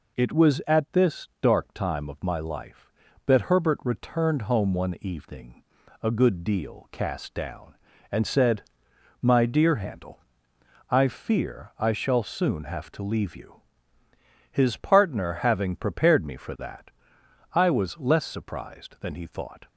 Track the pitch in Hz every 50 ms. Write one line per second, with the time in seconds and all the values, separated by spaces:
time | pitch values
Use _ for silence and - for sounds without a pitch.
0 | _ _ _ - 123 120 131 156 165 151 135 147 - - 156 160 147 _ - 180
1 | 185 165 - - - _ _ _ - 123 110 87 - _ _ - 101 90 80 73
2 | 73 73 71 _ - 90 87 80 80 80 78 65 57 57 - - _ _ _ _
3 | _ _ _ _ _ - 131 123 101 - 180 185 160 165 147 - - 123 117 -
4 | - - - 165 165 160 156 135 107 98 123 113 104 98 92 90 92 92 90 -
5 | - 98 87 78 - - - 69 60 60 60 - _ _ _ _ _ - - _
6 | - 110 117 107 127 123 98 85 85 107 104 92 76 62 52 52 - _ - -
7 | 101 80 69 69 - - _ 87 78 65 57 - 104 - - _ _ _ _ _
8 | _ _ - 110 110 - - 143 127 120 113 110 - _ _ _ _ _ _ _
9 | _ _ _ _ - 120 123 120 120 120 120 151 156 165 156 110 98 - - -
10 | - - - _ _ _ _ _ _ _ _ _ _ _ _ - _ _ 131 131
11 | 135 131 - - - - 220 185 98 67 60 58 90 - _ - - 113 107 -
12 | - - 127 120 110 - - - 185 147 92 78 76 73 87 78 - - - -
13 | 101 101 113 110 104 90 - - - - - _ _ _ _ _ _ _ _ _
14 | _ _ _ _ _ _ _ _ _ _ _ - 131 123 - - - - 196 196
15 | 202 170 143 107 90 85 85 - - 123 110 92 101 92 90 - - 104 - -
16 | 156 170 165 123 80 71 65 64 - - - - 64 52 - - - - _ _
17 | _ _ _ _ _ _ _ _ _ _ - 175 185 180 147 113 95 87 - -
18 | 143 123 151 160 - - - 101 82 - 87 71 - 104 - - - - - _
19 | - 92 76 85 85 82 _ - 67 53 - - - _ _